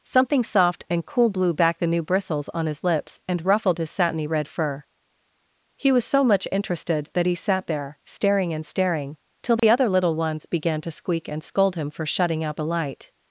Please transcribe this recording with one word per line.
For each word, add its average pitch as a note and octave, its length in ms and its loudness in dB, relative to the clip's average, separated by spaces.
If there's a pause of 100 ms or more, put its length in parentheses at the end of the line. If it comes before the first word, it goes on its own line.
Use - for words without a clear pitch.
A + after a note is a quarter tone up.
Something C4 380 2
soft F3+ 480 2
and E3+ 160 0
cool A#3+ 240 2
blew F3+ 240 0
back E3 240 2
the E3+ 100 0
new E3+ 140 2
bristles E3+ 480 -2
on E3 160 -2
his D3+ 180 -4
lips E3+ 440 -2
and E3+ 180 -2
ruffled F#3+ 320 2
his D#3+ 140 -4
satiny D#3+ 340 -2
red D3+ 220 -2
fur. C#3+ 360 -4 (920)
He C4+ 160 0
was B3 140 4
so C#4 180 2
much A3 280 2
interested E3+ 640 -2
that F3 120 0
he F3+ 100 2
sat F#3+ 320 -2
there, D3 360 -4
staring G3 500 0
and D#3 100 -4
staring, D#3 520 -2 (260)
till A#3 140 2
the G#3+ 140 4
other B3 180 4
little F3+ 260 2
ones D#3 320 -2
began D#3 360 -2
to E3+ 80 -8
squeak - 380 -4
and D#3 140 -6
scold F#3+ 340 0
him D3+ 140 -2
for D#3 160 -6
shutting D#3+ 380 0
out D3+ 140 -4
the D3+ 80 -4
light. D#3+ 460 -4 (200)